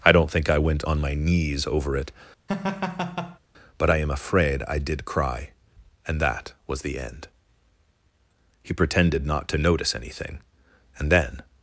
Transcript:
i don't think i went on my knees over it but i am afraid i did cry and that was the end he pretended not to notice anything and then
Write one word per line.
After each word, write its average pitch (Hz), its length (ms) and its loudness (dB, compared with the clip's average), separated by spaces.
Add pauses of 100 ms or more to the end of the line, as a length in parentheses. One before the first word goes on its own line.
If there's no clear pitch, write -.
i 85 80 10
don't 82 200 6
think 78 180 0
i 76 80 4
went 76 300 2
on 76 140 0
my 71 140 -2
knees 76 520 0
over 69 300 -2
it 67 160 -6 (1600)
but 80 120 2
i 82 100 4
am 73 120 -2
afraid 69 560 2
i 73 120 -4
did 73 260 -4
cry 67 460 -4 (540)
and 78 140 -2
that 67 320 -2 (160)
was 69 140 -6
the 69 180 -6
end 60 300 -12 (1300)
he - 120 -6
pretended 80 520 2
not 76 240 -2
to - 80 0
notice 80 380 2
anything - 440 -12 (580)
and 73 120 -2
then 82 340 2 (200)